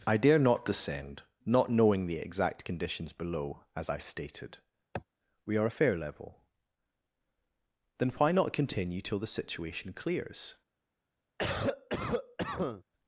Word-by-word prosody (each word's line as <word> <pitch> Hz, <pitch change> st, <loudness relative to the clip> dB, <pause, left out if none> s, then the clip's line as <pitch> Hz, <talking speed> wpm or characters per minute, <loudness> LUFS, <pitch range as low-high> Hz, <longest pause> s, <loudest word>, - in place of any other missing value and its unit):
"I 110 Hz, 0 st, +5 dB
dare 145 Hz, +8 st, +7 dB
not 125 Hz, -4 st, +4 dB
descend, 70 Hz, 0 st, +1 dB, 0.2 s
not 125 Hz, +2 st, +4 dB
knowing 105 Hz, -5 st, +5 dB
the 85 Hz, -1 st, -3 dB
exact -, -, -2 dB
conditions -, -, -4 dB
below, 80 Hz, -4 st, -6 dB
as -, -, -1 dB
I -, -, -1 dB
stated. -, -, -3 dB, 0.9 s
We 105 Hz, +1 st, -1 dB
are 110 Hz, +1 st, +3 dB
a -, -, -1 dB
fair 115 Hz, -3 st, +3 dB
level." 75 Hz, -2 st, -11 dB, 1.6 s
"Then 125 Hz, +1 st, +1 dB
why 150 Hz, +5 st, +3 dB
not 190 Hz, +1 st, +3 dB
continue 95 Hz, -10 st, 0 dB
till 100 Hz, -1 st, -2 dB
the 110 Hz, -, -4 dB
situation 85 Hz, -1 st, -2 dB
clears?" 175 Hz, -, -4 dB
105 Hz, 120 wpm, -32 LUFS, 85-125 Hz, 1.6 s, dare